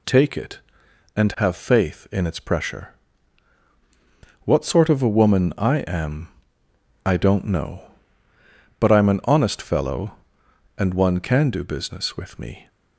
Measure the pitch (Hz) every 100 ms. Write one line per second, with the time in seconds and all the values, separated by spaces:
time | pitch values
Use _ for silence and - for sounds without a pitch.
0 | - 127 143 - 58 - _ _ _ _
1 | _ - 104 - 101 - - 123 82 -
2 | - 104 85 - - 82 - 50 - _
3 | _ _ _ _ _ _ _ _ _ _
4 | _ _ - _ - 139 - 170 160 139
5 | 123 107 107 98 87 - 110 151 - 87
6 | 78 76 80 _ _ _ _ _ _ _
7 | - 92 98 101 - 87 - 87 - _
8 | _ _ _ _ _ _ _ _ 110 107
9 | 101 98 - 151 117 - - 78 67 67
10 | 104 - _ _ _ _ _ - 95 90
11 | 92 90 - 127 151 87 - 73 - -
12 | - - 95 - 57 - _ _ _